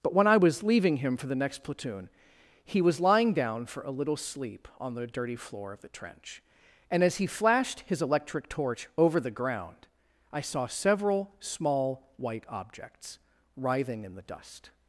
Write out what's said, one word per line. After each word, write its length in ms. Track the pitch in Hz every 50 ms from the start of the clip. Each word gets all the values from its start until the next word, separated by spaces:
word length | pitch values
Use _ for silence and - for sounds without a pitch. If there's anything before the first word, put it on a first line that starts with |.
| -
But 100 | - 170
when 140 | 190 202
I 100 | 214 220
was 260 | 214 180 170 143 - 208
leaving 340 | 214 233 233 185 180 151
him 200 | 127 135 135 127
for 100 | 123 -
the 80 | 131 135
next 280 | 131 139 139 - - -
platoon, 460 | - 139 - - 131 104 95 92 - _ _ _ _ _ _ _ _ _ _ _
he 180 | - - 196
was 180 | 170 175 156 147
lying 340 | 175 185 208 220 233 233 185
down 320 | 156 127 113 110 117 120
for 180 | - - 139 -
a 80 | 139
little 260 | 135 131 143 151 151
sleep 500 | 147 - - - 139 135 113 101 - _ - - -
on 160 | 123 127 120
the 120 | 120 120
dirty 280 | 120 - 127 123 120 120
floor 380 | 117 - - - 101 101 98
of 100 | 101 -
the 60 | -
trench, 540 | - - - - 87 - - - - - - _ _ _ _ _ _ _ _ _ _
and 140 | 185 170 180
as 120 | 180 -
he 100 | - 196
flashed 580 | - - - 208 220 233 254 262 - - - -
his 160 | - 190 143
electric 460 | 165 131 147 147 - - - 151 -
torch 400 | _ - 156 143 127 117 - - - _
over 220 | - 165 165 156 170
the 100 | 120 123
ground, 580 | 104 120 123 131 120 104 87 82 82 _ - _ _ _ _ _ _ _ _ _
I 100 | - 147
saw 240 | 139 - - 143 127
several 680 | 117 - - - 196 208 196 208 208 196 196 196 202 _ _
small 720 | - - - - 160 147 143 135 131 131 131 131 _ _ _
white 260 | - 123 117 113 110 -
objects 720 | - 120 101 90 110 - - - 117 _ _ - - - _ _ _ _ _ _ _ _
writhing 480 | 135 131 127 127 135 135 127 117 107 107
in 100 | 95 90
the 80 | 95
dust. 480 | - - 90 76 - - - - - - _ _ _